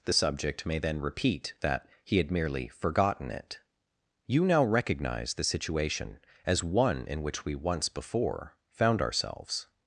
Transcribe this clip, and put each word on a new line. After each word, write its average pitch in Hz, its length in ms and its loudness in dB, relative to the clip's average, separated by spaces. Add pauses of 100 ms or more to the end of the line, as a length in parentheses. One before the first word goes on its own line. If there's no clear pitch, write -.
The 90 80 2
subject 73 540 0
may 80 140 0
then 78 220 -2
repeat 76 580 -2
that 71 260 0 (180)
he 101 140 2
had 82 140 2
merely 73 380 0
forgotten 85 640 0
it. - 280 -10 (680)
You 143 180 2
now 170 180 4
recognize 71 720 0
the 78 100 -4
situation 76 720 -2 (280)
as 90 160 2
one 87 460 2
in 76 140 -4
which 73 220 -4
we 76 120 -2
once 78 320 -2
before - 680 -4 (160)
found 113 320 4
ourselves. - 680 -4 (200)